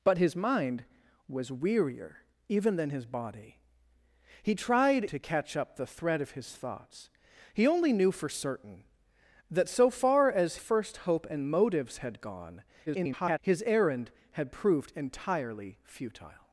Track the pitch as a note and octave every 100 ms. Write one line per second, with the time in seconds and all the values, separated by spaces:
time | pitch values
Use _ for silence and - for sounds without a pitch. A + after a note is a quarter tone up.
0 | - F3+ F3 E3+ A3 C4 C3+ A#2+ - _
1 | _ _ - C3 B2 B2+ F3 A3+ D3 A#2+
2 | E2 - _ _ - G3+ G#3+ F3+ D3+ C#3+
3 | A#2 B2 A2+ G#2 A2 _ _ _ _ _
4 | _ _ _ - - G3+ - B3 C4+ C4+
5 | G#3 C#3 - E3 - D3+ B2+ - B2+ -
6 | E3 D#3+ C#3 C3+ - - B2+ G2+ - -
7 | - _ _ - - - B3 F4 E4 G#3+
8 | F#3+ F3+ D3 - C#3+ B2+ G#2 F#2+ _ _
9 | _ _ _ _ _ E3+ F3+ - B3 -
10 | C4 C#4 C4+ G3 E3+ - - A3 G#3 -
11 | F#3 E3 - D3 C#3 D#3+ A3+ E3+ A#2+ -
12 | B2+ G2+ G#2+ F#2 E2+ E2+ _ _ - D3+
13 | E3 - F3 D#3+ - F3 A3 A3 F3+ B2+
14 | A#2+ _ _ - C#3 - G#3 D3+ - E3+
15 | C#3 - - F3 A#2+ G#2+ G2+ F#2 _ -
16 | B2 - E2 - _